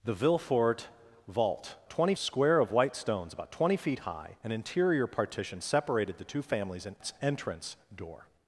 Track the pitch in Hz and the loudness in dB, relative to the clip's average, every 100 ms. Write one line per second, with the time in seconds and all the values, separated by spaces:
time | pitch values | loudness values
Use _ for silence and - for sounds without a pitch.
0 | 117 98 143 170 - 123 117 117 - - | -4 0 2 2 2 4 4 2 -6 -18
1 | - - - 98 107 - - - - - | -20 -20 -4 0 2 0 -8 -16 -8 0
2 | 170 196 - 127 143 165 107 110 135 - | 2 2 -2 2 4 6 6 4 2 0
3 | - 104 85 - - - 170 196 151 127 | -2 -2 -4 -10 -12 0 2 2 0 -2
4 | - 80 82 - 113 110 107 175 180 151 | -4 -8 -12 -10 -6 -4 -2 0 2 4
5 | 117 - 104 - 98 92 - 143 - 117 | 2 0 0 -2 -6 -6 0 0 2 0
6 | 98 87 95 143 135 113 98 90 98 95 | 0 -4 -6 -6 -2 -2 -2 -6 -10 -10
7 | - - 143 143 - 82 - - _ 92 | -12 -2 -2 0 -4 -8 -12 -14 _ -14
8 | 82 73 - _ | -12 -14 -20 _